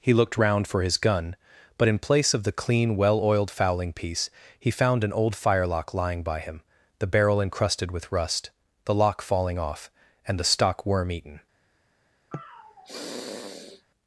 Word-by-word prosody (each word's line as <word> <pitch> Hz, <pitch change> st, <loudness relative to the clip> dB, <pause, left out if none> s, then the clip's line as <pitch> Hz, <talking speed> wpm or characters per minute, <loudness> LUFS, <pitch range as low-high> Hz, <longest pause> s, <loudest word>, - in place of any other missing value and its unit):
He 125 Hz, -, +4 dB
looked 115 Hz, -1 st, +3 dB
round 105 Hz, -3 st, +3 dB
for 100 Hz, +2 st, -1 dB
his 90 Hz, -1 st, +2 dB
gun, 90 Hz, -4 st, 0 dB, 0.4 s
but 120 Hz, -, +4 dB
in 105 Hz, -2 st, +3 dB
place 145 Hz, 0 st, +4 dB
of 105 Hz, -, -1 dB
the 105 Hz, -3 st, -2 dB
clean 115 Hz, -1 st, +1 dB
well 105 Hz, +2 st, +4 dB
oiled 105 Hz, -2 st, +2 dB
fowling 90 Hz, -2 st, -1 dB
piece, 85 Hz, -1 st, -4 dB, 0.3 s
he 120 Hz, -, -1 dB
found 125 Hz, -2 st, +2 dB
an 105 Hz, -, 0 dB
old 110 Hz, -1 st, 0 dB
firelock 90 Hz, -4 st, 0 dB
lying 90 Hz, -2 st, -3 dB
by 80 Hz, -1 st, -4 dB
him, 80 Hz, +1 st, -12 dB, 0.4 s
the 110 Hz, -, -2 dB
barrel 105 Hz, +1 st, +4 dB
encrusted 90 Hz, -1 st, -1 dB
with 85 Hz, -, -9 dB
rust, -, -, -1 dB, 0.4 s
the 105 Hz, -, 0 dB
lock 105 Hz, -2 st, +2 dB
falling 90 Hz, -2 st, -1 dB
off, 75 Hz, -2 st, -7 dB, 0.3 s
and -, -, -3 dB
the -, -, +3 dB
stock -, -, +3 dB
worm 95 Hz, -3 st, 0 dB
eaten. 75 Hz, -2 st, -11 dB
100 Hz, 160 wpm, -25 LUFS, 90-105 Hz, 0.4 s, He